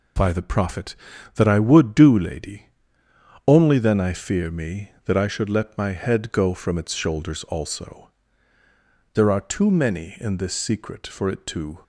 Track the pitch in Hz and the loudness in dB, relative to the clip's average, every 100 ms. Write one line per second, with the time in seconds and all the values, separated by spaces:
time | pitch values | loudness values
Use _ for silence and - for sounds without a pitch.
0 | _ - 95 87 - - 90 - - - | _ 0 0 0 -4 -4 -4 -6 -12 -18
1 | - - - - 107 104 110 160 117 107 | -20 -20 -16 0 4 4 6 6 6 6
2 | 151 110 85 - - 104 _ _ _ _ | 6 6 0 -8 -14 -16 _ _ _ _
3 | _ _ _ - - 156 160 139 110 101 | _ _ _ -6 4 6 6 4 2 0
4 | 92 87 - 95 85 82 80 98 101 _ | -2 -6 -4 -4 -4 -8 -8 -10 -12 _
5 | - 92 101 - 101 107 104 - 101 90 | -2 0 0 -4 -2 -2 -4 -6 -6 -6
6 | - 117 110 - 92 90 - 87 80 - | -2 -2 -2 0 0 -2 -4 -6 -6 -6
7 | 95 78 80 76 - 85 76 - - - | -4 -4 -6 -10 -8 -8 -8 -10 -12 -18
8 | - _ _ _ _ _ _ _ _ _ | -20 _ _ _ _ _ _ _ _ _
9 | _ - 107 101 - - 208 180 127 87 | _ 2 2 2 -4 -2 2 2 0 -2
10 | 82 - 110 92 92 - - 107 - - | -10 -10 -6 -6 -6 -6 -4 -6 -6 -16
11 | - - 98 - - - 76 78 | -18 -6 -6 -6 -10 -8 -10 -12